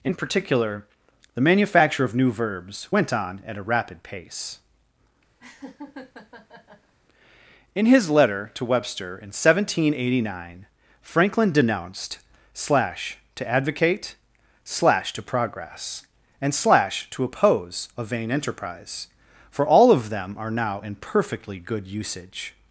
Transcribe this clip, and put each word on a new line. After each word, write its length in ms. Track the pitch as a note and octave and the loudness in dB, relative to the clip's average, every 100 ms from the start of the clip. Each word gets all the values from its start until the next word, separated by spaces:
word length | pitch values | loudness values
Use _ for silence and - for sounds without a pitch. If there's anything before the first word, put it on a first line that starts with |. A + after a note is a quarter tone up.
In 120 | C3+ | -4
particular, 680 | C3 C#3+ G#3+ - B2+ A2+ G#2 - _ _ _ _ | -4 -2 -2 0 0 0 -4 -12 _ _ _ _
the 60 | - | 0
manufacture 600 | C#3+ F#3+ G3+ E3+ D#3 - | 4 4 6 4 4 2
of 120 | B2+ | -2
new 160 | A#2 C3 | 2 2
verbs 580 | G#2+ A2+ F#2 F#2 G#2 - | 2 -4 -4 -10 -16 -2
went 240 | G#3 D3 | 0 2
on 300 | A#2 F#2 G2 F#2+ | 0 -2 -8 -10
at 100 | G#2 | -10
a 60 | |
rapid 400 | G2 A#2 G#2+ E2+ | 0 0 -2 -12
pace. 560 | - G2 E2 - - - _ _ _ _ _ _ _ _ B3 - C#4 - C#4+ C#4 C4 A#3+ G#3+ A#3+ _ A#3 _ G3+ _ _ _ _ _ _ _ _ _ | -14 -14 -14 -14 -14 -16 _ _ _ _ _ _ _ _ -20 -20 -20 -18 -18 -18 -20 -20 -20 -20 _ -20 _ -20 _ _ _ _ _ _ _ _ _
In 120 | F#3 A3 | 0 6
his 240 | C4 E3+ | 6 6
letter 400 | D3+ B2 G2 A2 | 6 6 2 -8
to 100 | - | -8
Webster 540 | A#2+ B2 - - F#2 F#2 | 0 0 -2 -10 -10 -10
in 140 | G2+ | -12
seventeen 600 | - D#3+ E3+ G#3 - D3+ | 2 4 4 0 0 0
eighty 400 | D3 B2 B2+ G#2+ | 0 0 0 -2
nine, 320 | F2+ F2 F2 G2 _ _ _ | -6 -12 -16 -20 _ _ _
Franklin 480 | - E3 G3 G#3+ G#3+ | -2 2 2 2 2
denounced 680 | D3+ A#2 G2+ F2 F#2+ - - _ _ _ | 4 2 0 -6 -12 -14 -14 _ _ _
slash 680 | - - C#3+ G2+ E2+ - - _ | -14 0 2 2 -6 -12 -14 _
to 140 | - A#2+ | -10 -2
advocate/, 680 | B2+ C#3 C#3+ E3 G3+ - - _ _ _ _ | 0 0 0 0 0 -8 -20 _ _ _ _
slash 480 | - - E3 G2 - | -12 2 4 4 -2
to 80 | - | -10
progress/, 840 | - B2 A#2 - D#2+ - - - _ _ _ _ | -4 -2 -2 -6 -14 -14 -14 -14 _ _ _ _
and 140 | C#3 | -4
slash 540 | C#3+ A3+ D#3+ F#2+ - - | 0 6 6 4 -6 -10
to 140 | - | -6
oppose/ 640 | B2+ - G#3 B2 F2 - - - | -6 2 4 4 -2 -12 -12 -10
a 60 | |
vain 260 | A2 A#2 A2+ | -6 -4 -2
enterprise, 800 | C#3 C#3+ - F#2+ F2 G#2 - - _ _ _ _ | -4 -4 -8 -10 -10 -14 -14 -16 _ _ _ _
for 160 | - C#3+ | -4 4
all 240 | E3+ B3 | 6 8
of 200 | D#3+ G#2+ | 6 2
them 260 | G#2 F#2 G#2 | -4 -6 -6
are 120 | A2 | -4
now 280 | A2+ A2 G2+ | -2 -2 -4
in 120 | G#2 | -8
perfectly 640 | G2+ - G#3+ - A2+ - F#2+ | -10 -2 -2 -2 -8 -8 -12
good 300 | F2 A2 F#2 | -6 -6 -6
usage. 680 | G#2 G#2 F#2 F2+ - - _ _ | -8 -8 -10 -14 -14 -16 _ _